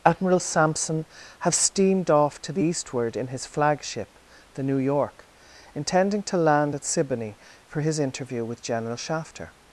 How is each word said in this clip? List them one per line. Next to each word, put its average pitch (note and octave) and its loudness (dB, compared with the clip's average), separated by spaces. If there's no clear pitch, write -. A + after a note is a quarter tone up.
Admiral F3+ 4
Sampson D#3+ 0
have E3+ 2
steamed F#3+ 2
off D3 4
to - -10
the C#3+ 0
eastward B2 -2
in A#2+ -4
his B2+ -8
flagship, - -2
the C3+ -6
"New C3+ 0
York," C3+ 0
intending F#3+ 0
to - -2
land D3 4
at C#3+ -8
Siboney A#2 -2
for D#3 -6
his D#3 0
interview C3 -4
with A#2 -8
General A#2 -4
Shafter. D#3+ -8